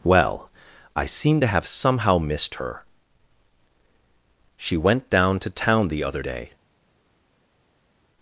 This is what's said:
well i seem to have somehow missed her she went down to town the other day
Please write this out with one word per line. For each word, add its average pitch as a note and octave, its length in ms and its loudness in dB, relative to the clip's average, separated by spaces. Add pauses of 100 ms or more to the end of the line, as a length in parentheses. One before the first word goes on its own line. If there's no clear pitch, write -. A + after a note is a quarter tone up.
well D#2+ 460 2 (460)
i D2 100 -2
seem D3+ 360 2
to C3 80 2
have G2 200 0
somehow G#2+ 540 2
missed D2+ 420 -4
her B1 220 -12 (1700)
she - 220 -4
went G#2 320 2
down F#2+ 300 2
to - 100 -6
town A2 380 0
the D2+ 160 -4
other C#2 180 -6
day B1+ 320 -10 (1700)